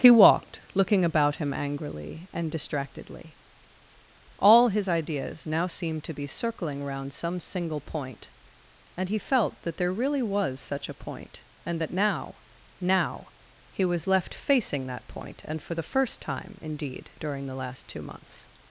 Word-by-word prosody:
He 250 - +13
walked, 230 -4 +8
looking 195 -1 +4
about 150 -3 +3
him 145 -3 -2
angrily 145 - -5
and 165 -1 -2
distractedly. 145 -2 -4 1.0
All 230 +5 +9
his 205 -2 0
ideas 160 -3 -2
now 160 +3 0
seemed 160 -3 -1
to 160 - -5
be 145 -1 -5
circling 150 -4 -2
round 135 0 -5
some 170 +4 -2
single 165 -3 +1
point, 140 -4 -7 0.7
and 185 0 -2
he 215 +1 0
felt 255 0 +1
that 170 -2 -5
there 180 0 +1
really 265 +6 0
was 200 - 0
such 140 +1 -3
a - - -7
point, - - -10 0.2
and 170 -1 -1
that 160 0 -3
now, 205 +3 0 0.4
now, 185 +1 +1 0.4
he 190 - +1
was 175 -2 -1
left 190 -2 +2
facing 195 - +1
that 125 -3 -7
point - - -11
and 155 0 -4
for 170 - -6
the 165 - -2
first 265 - +1
time, 200 +1 -6
indeed, 150 -4 -6
during 140 -3 -4
the 130 -1 -6
last 130 -1 -6
two - - -7
months. - - -11
165 Hz, 165 wpm, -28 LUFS, 145-190 Hz, 1.0 s, He